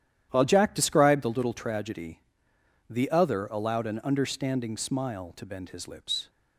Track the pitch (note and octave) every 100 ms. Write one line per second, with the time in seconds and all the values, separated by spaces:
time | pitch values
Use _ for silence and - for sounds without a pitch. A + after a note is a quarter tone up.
0 | _ _ _ C3 C3+ G3 G3+ - - E3
1 | C#3+ D3 B2 A#2 B2 A#2 A#2 G#2+ G#2 F#2
2 | E2 E2 _ _ _ _ _ _ _ A2+
3 | C3+ D#3+ F3 G2 G#2 G#2+ A2 A2+ A2 A2
4 | C#3 C#3 C3 - C3+ C3 A#2 A2 - C3
5 | C3 G2 F2+ - G2+ F#2+ F#2 F2 - D#2
6 | - - - _ _